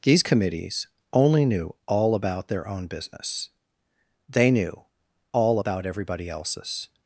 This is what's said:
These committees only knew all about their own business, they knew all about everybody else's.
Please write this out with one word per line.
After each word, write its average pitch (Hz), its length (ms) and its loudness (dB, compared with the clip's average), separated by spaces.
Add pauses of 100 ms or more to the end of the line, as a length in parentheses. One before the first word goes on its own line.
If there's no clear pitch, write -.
These 151 200 6
committees 92 640 0 (260)
only 147 320 6
knew 90 300 -2 (100)
all 110 300 2
about 92 340 -4
their 95 200 -6
own 95 200 -8
business, - 640 -10 (800)
they 127 200 4
knew 101 360 0 (480)
all 113 260 2
about 95 300 -4
everybody 90 420 -6
else's. - 600 -10 (160)